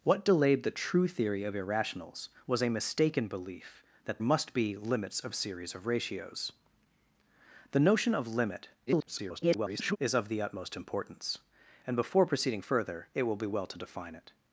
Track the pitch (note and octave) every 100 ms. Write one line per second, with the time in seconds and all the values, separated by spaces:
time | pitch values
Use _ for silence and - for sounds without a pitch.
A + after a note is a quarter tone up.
0 | D3+ G3+ G#3 F3 C#3 C3 A2+ - - F3
1 | F3+ - G#2+ G2+ G#2 G2+ F#2 G#2+ - F#2
2 | E2 - - - - A#2+ A#2+ A2 - -
3 | D#3 D3+ G#2+ G2 F#2 F2+ - - _ _
4 | - G#2+ A2+ D3+ - B2+ G#2+ G2+ G#2+ A#2+
5 | G2 - B2 - G#2+ F2+ F2 - G#2 A#2+
6 | - F#2+ F2 - - - _ _ _ _
7 | _ _ _ _ - - - C#3+ D#3 A3
8 | A#3+ F#3+ A2+ A2+ A2+ F2+ - _ - D#3
9 | - - G2 E2+ E3+ B2+ G2+ G#2 - G3+
10 | B2 B2 G#2 G#2+ G#2 G2 F2 F#2+ F#2 G2+
11 | - - - - _ _ - - - A#2+
12 | A#2 F#3+ F3+ C#3 C3+ G#2+ - B2+ F#2+ E2+
13 | - C#3 A#2+ G#2 G#2+ G#2 F#2 F2 F2+ -
14 | E2+ E2 - _ _